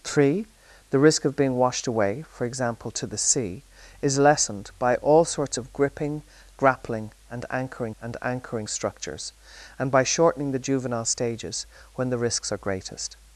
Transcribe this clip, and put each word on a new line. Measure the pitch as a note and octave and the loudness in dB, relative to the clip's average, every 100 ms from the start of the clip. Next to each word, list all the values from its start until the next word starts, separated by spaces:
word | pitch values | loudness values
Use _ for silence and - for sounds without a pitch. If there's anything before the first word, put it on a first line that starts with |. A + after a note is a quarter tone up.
Three, | - - C#3 F3+ A3+ _ - - _ | 0 2 4 2 -6 _ -20 -20 _
The | C3+ | 6
risk | D3+ D3+ | 6 6
of | D3 | -2
being | C3+ C3+ | 2 0
washed | B2+ B2+ - | 4 2 0
away, | - A2+ G2+ A#2+ | -2 2 2 0
for | D#3+ - | -12 -6
example, | A#2+ B2+ A#2+ A2+ A#2 | -6 -2 -4 -4 -8
to | - | -8
the | A#2+ G#2+ | -6 -2
sea, | - D3 G#2 F2+ - - - - | 0 0 -2 -8 -14 -20 -20 -4
is | C#3+ C3+ | 0 6
lessened | C#3+ D3+ - G2+ - - | 6 6 0 -4 -12 -2
by | B2 | 0
all | B2 - D#3 | 2 6 4
sorts | E3 - C#3 - | 4 -2 -4 -4
of | A#2+ | -8
gripping, | - C#3 - D3 D3+ - - - - | 0 0 0 -6 -6 -10 -20 -20 2
grappling, | C3+ B2+ - A2 G#2+ - - | 4 4 -4 -6 -6 -14 -12
and | A#2+ - | -12 -6
anchoring | B2+ C3 - A2+ G#2+ | -6 -6 -6 -8 -6
and | A#2 A2+ | -10 -6
anchoring | B2+ B2+ - A#2 G#2+ | -6 -6 -6 -6 -6
structures, | - G#2 - - C#2 - _ - - - - | -4 -6 -6 -12 -10 -12 _ -20 -20 -20 -6
and | C3 | 2
by | C3 | 4
shortening | B2+ - E3 C3 C#3+ | 4 4 2 2 -4
the | C3 B2+ | -4 -2
juvenile | C3+ B2 A#2+ A2+ | -2 -2 -4 -4
stages | - A#2+ A2+ E2+ - - - - - | -2 -4 -4 -8 -10 -12 -18 -14 -6
when | B2+ | -2
the | B2 | 0
risks | A#2+ - - | 0 -2 -4
are | G#2 | -4
greatest. | G2+ F#2+ - - - - - | -2 -4 -6 -10 -12 -12 -20